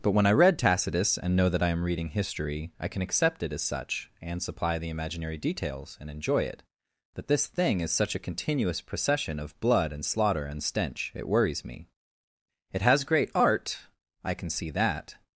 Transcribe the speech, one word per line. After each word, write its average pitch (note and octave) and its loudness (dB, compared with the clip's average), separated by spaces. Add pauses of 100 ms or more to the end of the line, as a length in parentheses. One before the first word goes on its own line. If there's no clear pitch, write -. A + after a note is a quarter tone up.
But G2+ 4
when G2+ 6
I G2+ 6
read E3 6
Tacitus F2+ 2
and F2+ 0
know F#2 6
that E2+ 2
I F2 2
am E2+ 0
reading E2+ -2
history D#2 -4
I E2+ -4
can F#2+ -4
accept - 0
it D2+ -4
as D2 -4
such - -6 (120)
and F2 -4
supply E2+ -2
the E2 -4
imaginary D#2+ -4
details D2+ -6
and D2+ -10
enjoy D#2+ 0
it, B1+ -6 (520)
that - -8
this D3 2
thing C3 0
is E2 -2
such - 0
a - -2
continuous G2 -2
procession - -2
of D2 -8
blood F#2+ 2
and D2 -6
slaughter G2 0
and D2 -6
stench - -4
it - -6
worries G2+ 2
me. - -12 (880)
It F#2 0
has C3 4
great C#3+ 2
art F3+ 2 (460)
I F#2 -2
can F2+ -4
see D#2+ -4
that. F2+ -2 (200)